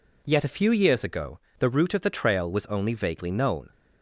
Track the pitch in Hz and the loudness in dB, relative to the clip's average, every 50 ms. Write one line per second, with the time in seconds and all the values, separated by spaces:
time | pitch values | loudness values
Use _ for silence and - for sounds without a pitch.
0 | _ _ _ _ _ 143 151 147 143 139 - - 196 220 233 208 196 165 127 113 | _ _ _ _ _ 0 0 2 0 -2 -2 0 2 2 2 4 4 4 4 2
1 | - 90 - 87 73 65 67 - _ _ _ _ 147 123 120 143 165 180 - 190 | 0 -4 -4 -6 -6 -6 -10 -16 _ _ _ _ 0 2 2 2 0 2 0 -2
2 | - 202 - - - 117 101 92 87 85 90 104 - - 104 101 98 110 120 107 | -2 -2 -4 0 2 2 2 2 0 0 -2 -2 -2 0 -2 -2 0 -2 -2 -2
3 | 104 87 82 - 90 87 92 110 135 127 90 73 62 - _ _ _ _ _ _ | -2 -4 -2 -4 -4 -4 -2 0 0 0 -2 -4 -8 -14 _ _ _ _ _ _